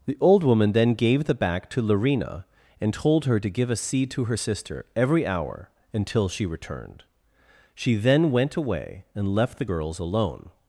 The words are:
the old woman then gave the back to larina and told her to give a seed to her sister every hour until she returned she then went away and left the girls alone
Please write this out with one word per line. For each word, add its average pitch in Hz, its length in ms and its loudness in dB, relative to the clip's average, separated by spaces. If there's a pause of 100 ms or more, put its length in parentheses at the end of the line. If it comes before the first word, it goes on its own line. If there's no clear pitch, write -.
the 135 140 -4
old 180 240 6
woman 110 280 4
then 117 220 4
gave 120 320 2
the 147 100 0
back 92 360 -2
to 131 100 -2
larina 107 640 0 (340)
and 107 140 0
told 156 320 0
her 120 140 2
to 104 100 -4
give 123 200 -2
a 120 60 0
seed 131 360 -2
to 127 140 -4
her 113 120 -2
sister 98 500 -6 (100)
every 135 320 2
hour 90 440 -6 (220)
until 101 360 0
she 101 180 -4
returned 65 560 -10 (720)
she 123 200 0
then 135 360 4
went 127 240 0
away 92 500 -6 (100)
and 101 140 -2
left 107 280 0
the 131 80 -4
girls 82 360 -4
alone 87 520 -4 (180)